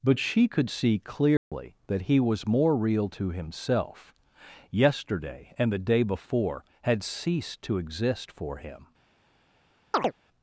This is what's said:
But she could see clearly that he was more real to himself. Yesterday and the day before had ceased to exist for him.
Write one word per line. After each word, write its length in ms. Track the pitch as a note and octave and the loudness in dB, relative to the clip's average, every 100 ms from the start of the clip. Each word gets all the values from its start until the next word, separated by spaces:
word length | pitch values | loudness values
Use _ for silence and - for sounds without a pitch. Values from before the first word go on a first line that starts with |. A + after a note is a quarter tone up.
But 160 | C3+ C3+ | 4 2
she 280 | - A3 A#3+ | 2 2 2
could 220 | - A#2+ | 2 -2
see 300 | - B2 G#2+ | 0 2 2
clearly 760 | - - D3 D3+ _ C2+ B1+ _ - | -2 0 2 2 _ -12 -12 _ -4
that 160 | G2 | -4
he 160 | F#2 C#3 | 2 2
was 280 | A#2+ A2 G#2 | 4 0 2
more 280 | A#2+ D#3+ | 2 4
real 340 | C3+ A2 A2 G#2 | 2 2 2 0
to 220 | - F#2+ | -2 -4
himself. 840 | F2 D#2+ - - A#2+ - - - _ _ _ - - _ | -4 -8 -8 -2 0 0 -10 -20 _ _ _ -20 -20 _
Yesterday 840 | G2 C#3 - - F#2+ D2 C2+ - - | 2 2 2 -4 -6 -6 -12 -16 -2
and 140 | A#2+ | 0
the 60 | G2+ | 0
day 260 | F#2+ A#2 | 2 2
before 600 | A2+ F#2+ - A#2+ F#2+ C2+ _ _ | 2 -2 -2 -2 -2 -4 _ _
had 220 | - A2+ | -2 -2
ceased 560 | - - - E3+ - - | -4 -6 -4 -4 -6 -12
to 160 | - G2 | -4 -4
exist 540 | D#2+ D#2+ A#2+ A#2+ - | -4 -4 -4 -4 -10
for 260 | - D2+ C#2 | -10 -10 -10
him. 300 | D2+ - - _ _ _ _ _ _ _ _ _ _ D#4 - - _ _ | -12 -16 -20 _ _ _ _ _ _ _ _ _ _ -2 -2 -6 _ _